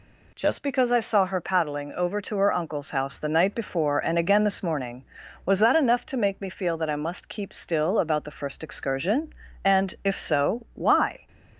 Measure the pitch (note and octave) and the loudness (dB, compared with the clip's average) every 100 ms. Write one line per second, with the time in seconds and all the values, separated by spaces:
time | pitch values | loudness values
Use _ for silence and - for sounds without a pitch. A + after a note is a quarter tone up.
0 | _ _ - - G3 - C#4+ C4 B3 A#3+ | _ _ -20 -2 -2 0 -2 0 2 2
1 | B3 G#3+ F#3 F#3 - F#3 D3+ C#3+ D3 - | 4 2 2 -2 0 0 0 -4 -6 -2
2 | F3+ G3+ - G3+ G3 F3 E3 D3 C#3 C#3+ | -2 -2 -4 0 2 0 -2 -4 -2 -2
3 | C3+ - D3+ D#3+ G3 A3 - F3 D3+ C#3+ | -2 -4 0 2 2 0 -4 -2 0 0
4 | - E3+ E3+ G#3 G#3+ - F3 D3+ B2 B2 | 0 0 2 2 4 2 0 -2 -4 -10
5 | - - - - - F#3+ A3 D#4 B3+ A#3+ | -16 -20 -20 -8 0 4 4 4 4 2
6 | - B3+ G3+ F#3+ F#3+ - F3 E3 D#3 D3 | 0 -2 -2 -2 -10 -4 -2 0 -2 -2
7 | D#3 F3+ - - G3 - - D#3+ D#3 G#3+ | -2 -4 -6 -8 -4 -2 0 0 2 0
8 | D#3 D3+ D3 - C#3 - D#3 - C#3 C3+ | 0 -2 -2 -8 -8 -6 -6 -4 -2 -2
9 | E3 B3 D#4+ - - - G3 F#3+ F#3+ - | 0 0 -2 -14 -20 -2 2 2 2 -2
10 | G3 F#3+ - D3 D3 A#3 - - F3 D#4+ | -2 0 2 2 2 0 -8 -2 2 2
11 | E3+ - - - - | 0 -4 -20 -20 -20